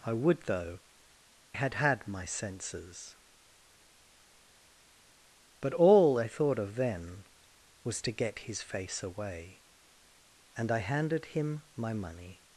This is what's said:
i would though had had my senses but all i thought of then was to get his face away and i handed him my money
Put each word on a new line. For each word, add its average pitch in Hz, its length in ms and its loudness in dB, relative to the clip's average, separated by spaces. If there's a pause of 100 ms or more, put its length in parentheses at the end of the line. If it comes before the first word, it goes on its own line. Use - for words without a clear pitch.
i 113 80 0
would 156 300 2
though 90 360 -4 (720)
had 135 240 -2
had 127 320 2
my 98 180 -8
senses 90 880 -10 (2500)
but 135 120 -2
all 170 460 10
i 113 80 0
thought 139 320 0
of 101 160 -4
then 98 500 -4 (580)
was - 180 -6
to 123 100 -4
get 110 280 -4
his - 220 -10
face - 420 -8
away 92 580 -10 (960)
and 113 140 -2
i 113 80 2
handed 151 480 -2
him 151 360 -4 (140)
my 113 160 -4
money 90 500 -8 (140)